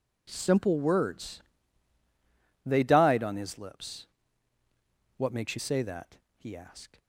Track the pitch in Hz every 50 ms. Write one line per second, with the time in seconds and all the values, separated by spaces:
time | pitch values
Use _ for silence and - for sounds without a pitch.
0 | _ _ _ _ _ - - - - - 185 196 - 208 170 147 139 156 180 190
1 | 139 98 - - - - - - _ _ _ _ _ _ _ _ _ _ _ _
2 | _ _ _ _ _ _ _ _ _ _ _ _ _ 131 135 135 131 123 147 143
3 | 165 151 127 117 113 107 101 101 101 95 - - 101 95 - _ - - - -
4 | - _ _ _ _ _ _ _ _ _ _ _ _ _ _ _ _ _ _ _
5 | _ _ _ - 131 123 113 120 110 - - 120 - - 147 135 123 101 87 85
6 | - _ - _ _ _ _ _ - 113 98 85 87 - - - - - _ _
7 | _